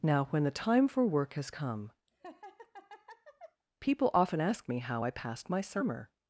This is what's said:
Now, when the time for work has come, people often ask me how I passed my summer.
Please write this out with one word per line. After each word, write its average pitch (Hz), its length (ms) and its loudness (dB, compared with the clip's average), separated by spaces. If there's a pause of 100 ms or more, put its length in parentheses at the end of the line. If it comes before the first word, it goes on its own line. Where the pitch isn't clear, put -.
Now, 143 220 4
when 151 180 0
the 143 80 2
time 247 360 4
for 262 200 2
work 147 280 0
has 147 180 -6
come, 113 420 -6 (1900)
people 277 320 2
often 180 260 4
ask 180 300 -2
me 123 100 0
how 120 260 -2
I 120 60 0
passed - 380 -8
my 190 140 0
summer. 151 480 -4 (200)